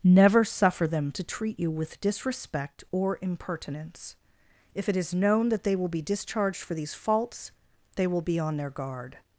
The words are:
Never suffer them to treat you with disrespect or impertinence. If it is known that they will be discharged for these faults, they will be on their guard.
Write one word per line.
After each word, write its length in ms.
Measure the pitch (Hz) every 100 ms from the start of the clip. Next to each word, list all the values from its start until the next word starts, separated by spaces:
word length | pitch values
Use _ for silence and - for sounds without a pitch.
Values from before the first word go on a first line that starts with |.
Never 400 | 180 180 196 226
suffer 440 | 220 - 185 - 160
them 240 | 160 143
to 120 | -
treat 360 | 175 - 220 185
you 100 | 170
with 320 | 156 160 -
disrespect 840 | 196 208 262 247 - 147 143 - -
or 280 | 185 190 190
impertinence. 960 | 185 180 - 165 - 147 160 - - - _ _ _ _ _
If 140 | - 196
it 80 | 185
is 160 | 170
known 380 | 180 202 220 233
that 140 | 220
they 120 | 202 190
will 120 | 180
be 120 | 165
discharged 640 | 151 208 - 220 196 180
for 120 | -
these 200 | 160 151
faults, 580 | - - 220 233 - - _ _ _ _ -
they 100 | 180
will 160 | 175
be 160 | 165 165
on 180 | 156 151
their 140 | 143
guard. 480 | 135 135 127 123 - _